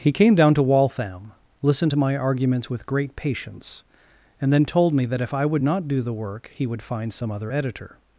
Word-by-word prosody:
He 150 - +4
came 205 +9 +6
down 155 -5 +6
to 145 - +4
Waltham, 115 -7 +1 0.3
listened 145 +3 +2
to 145 - -2
my 135 -1 +2
arguments 130 -2 -1
with 120 -3 -7
great 140 0 -3
patience, 140 -7 -7 0.6
and 135 - 0
then 145 +1 +5
told 175 0 +2
me 135 -2 +2
that 125 +1 -3
if 125 +3 -4
I 140 +1 0
would 150 -1 0
not 155 +5 0
do 135 -3 -1
the 120 -1 -5
work 110 0 -10
he 135 - -4
would 115 -1 -7
find 115 -2 -6
some 110 +2 -5
other 110 +2 -7
editor. 135 -4 -6
135 Hz, 220 wpm, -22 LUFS, 120-145 Hz, 0.6 s, came